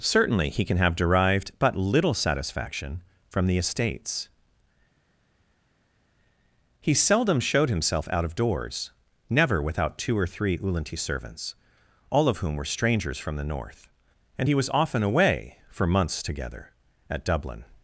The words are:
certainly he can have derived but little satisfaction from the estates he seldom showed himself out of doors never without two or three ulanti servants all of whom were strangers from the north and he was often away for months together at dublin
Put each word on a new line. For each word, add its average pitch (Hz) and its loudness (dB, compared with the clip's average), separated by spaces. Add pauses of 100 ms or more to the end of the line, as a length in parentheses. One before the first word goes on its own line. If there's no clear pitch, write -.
certainly 101 2
he 101 -2
can 90 0
have 90 4
derived 92 2
but 131 2
little 113 2
satisfaction - -4 (280)
from 92 0
the 90 2
estates - -4 (2500)
he - 0
seldom 202 4
showed 143 2
himself 80 0
out 85 0
of 80 -6
doors 82 -4 (380)
never 120 2
without 78 -2
two 117 -2
or 95 2
three 95 -2
ulanti 85 -4
servants 62 -8 (560)
all 147 4
of 110 2
whom 76 -2
were 73 -6
strangers 107 0
from 76 -6
the 71 -4
north 67 -8 (500)
and 131 0
he 147 2
was 127 0
often 135 0
away 101 2 (120)
for - -2
months 87 2
together 62 -8 (360)
at - -6
dublin 71 -2 (200)